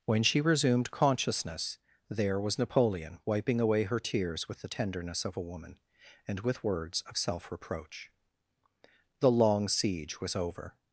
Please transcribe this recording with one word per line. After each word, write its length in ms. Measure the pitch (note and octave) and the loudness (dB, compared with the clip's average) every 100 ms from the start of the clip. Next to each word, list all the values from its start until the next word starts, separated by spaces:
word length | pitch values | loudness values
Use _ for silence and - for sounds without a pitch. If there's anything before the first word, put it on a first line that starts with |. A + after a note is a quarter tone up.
When 180 | - A2 | 2 2
she 180 | A2+ D3 | 4 4
resumed 500 | D3+ D3+ C#3+ B2 A#2+ | 4 4 4 4 0
consciousness 840 | - C#3+ B2 - - E2 D#2+ - - _ _ _ | 2 4 4 -2 -4 -6 -8 -10 -10 _ _ _
there 300 | G#2 G2+ G2 | -2 0 0
was 200 | G#2 - | -2 -2
Napoleon 600 | A#2+ C#3 A#2 F#2 D#2+ - | 2 4 4 2 -8 -8
wiping 360 | - G#2+ A#2 A#2 | -2 0 2 2
away 220 | A2+ G#2+ | 4 4
her 160 | G2+ A#2 | 2 -2
tears 500 | - G#2+ F2 D#2+ - | -2 -2 -2 -4 -8
with 120 | - | -10
the 60 | |
tenderness 600 | - - G#2 F2+ E2+ F2 G2+ | -8 -4 -4 -4 -6 -6 -6
of 100 | F#2 | -6
a 40 | |
woman 380 | E2+ F2 D#2+ - _ _ - - - | -8 -10 -12 -18 _ _ -20 -14 -8
and 140 | F#2+ | -4
with 220 | A#2 B2+ | -2 -2
words 380 | A2 F2+ E2 - | -2 -2 -2 -8
of 140 | - - | -8 -6
self 340 | - E2+ - | -4 -4 -8
reproach. 600 | F2 - E2 D#2 - - _ _ _ _ _ _ _ - _ _ _ | -14 -8 -8 -8 -16 -18 _ _ _ _ _ _ _ -20 _ _ _
The 120 | C3+ | 4
long 380 | A#2+ A2 G#2 G2+ | 8 6 4 0
siege 520 | - G#2+ F2 D2+ - | 0 0 -2 -6 -8
was 140 | F#2 | -6
over. 440 | G2+ F2 - - _ _ | -4 -4 -6 -14 _ _